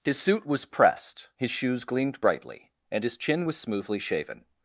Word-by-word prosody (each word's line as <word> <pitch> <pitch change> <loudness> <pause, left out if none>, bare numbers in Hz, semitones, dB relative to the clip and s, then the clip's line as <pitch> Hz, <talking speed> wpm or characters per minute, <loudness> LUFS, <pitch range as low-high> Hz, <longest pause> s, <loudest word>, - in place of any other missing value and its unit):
His 140 -1 +1
suit 195 +1 +2
was 140 -3 0
pressed, - - +3
his 125 -2 -2
shoes 125 0 0
gleamed 130 +2 -2
brightly, - - -1 0.2
and 105 - -1
his 120 0 -2
chin 160 +5 0
was 160 -1 -1
smoothly 105 -3 -2
shaven. - - -4
130 Hz, 180 wpm, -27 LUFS, 120-150 Hz, 0.2 s, pressed